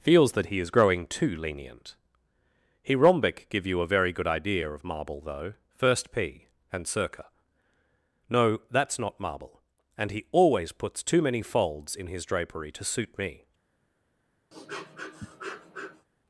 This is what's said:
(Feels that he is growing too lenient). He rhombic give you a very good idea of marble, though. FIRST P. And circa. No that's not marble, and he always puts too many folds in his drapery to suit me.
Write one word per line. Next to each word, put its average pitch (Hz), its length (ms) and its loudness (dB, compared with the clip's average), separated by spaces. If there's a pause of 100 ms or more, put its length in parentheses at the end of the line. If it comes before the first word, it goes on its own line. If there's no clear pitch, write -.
(Feels 151 300 6
that 92 160 -2
he 98 120 -2
is 85 120 -4
growing 92 360 4
too 113 300 -4
lenient). 73 640 -10 (840)
He 135 140 0
rhombic 135 540 4
give 95 180 -2
you 90 140 0
a 85 60 0
very 92 260 2
good 82 140 -4
idea 82 440 -2
of 76 140 -14
marble, 76 340 -8
though. 78 340 -10 (220)
FIRST - 380 0
P. 85 340 -6 (240)
And 87 160 -8
circa. - 380 -6 (1040)
No 113 300 2 (100)
that's 135 300 -2
not 107 200 -6
marble, 71 420 -10 (360)
and 104 140 -4
he 107 200 -8
always 139 400 4
puts - 320 -8
too 170 180 2
many 123 200 0
folds 78 540 -2
in 92 120 -10
his 85 180 -8
drapery 82 460 -4
to - 140 -14
suit - 320 -6
me. 95 320 -8 (2750)